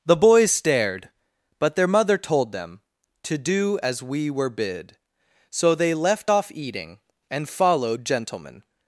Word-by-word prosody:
The 170 - +6
boys 220 +2 +7
stared, 105 - 0 0.5
but 150 0 0
their 185 -1 +3
mother 205 +1 +3
told 145 - -1
them 85 +2 -11 0.4
to 155 - -4
do 195 +7 -1
as 125 0 -3
we 145 +4 -5
were 135 -2 -3
bid, 95 -6 -8 0.5
so 170 -1 +2
they 170 0 +1
left 200 +6 0
off 205 -1 +2
eating 110 - -10 0.3
and 145 +2 -6
followed 125 -11 0
gentleman. 125 -4 -6
150 Hz, 150 wpm, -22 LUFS, 125-185 Hz, 0.5 s, boys